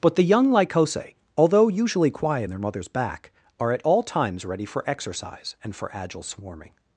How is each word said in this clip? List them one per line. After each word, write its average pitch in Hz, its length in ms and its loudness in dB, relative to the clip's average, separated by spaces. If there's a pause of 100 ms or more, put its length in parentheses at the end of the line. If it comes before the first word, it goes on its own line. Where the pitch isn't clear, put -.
But 165 140 4
the 185 80 4
young 226 260 4
Lycosae, 180 640 0 (240)
although 202 300 6
usually 190 420 2
quiet 135 400 -2
their 95 100 -8
mother's 101 300 -6
back, - 420 -6 (260)
are 117 140 0
at 127 120 -2
all 190 200 4
times 104 400 -2
ready 95 220 -8
for - 220 -6
exercise - 760 -10
and 104 100 -10
for - 220 -10
agile 92 280 -12
swarming. 85 540 -16 (200)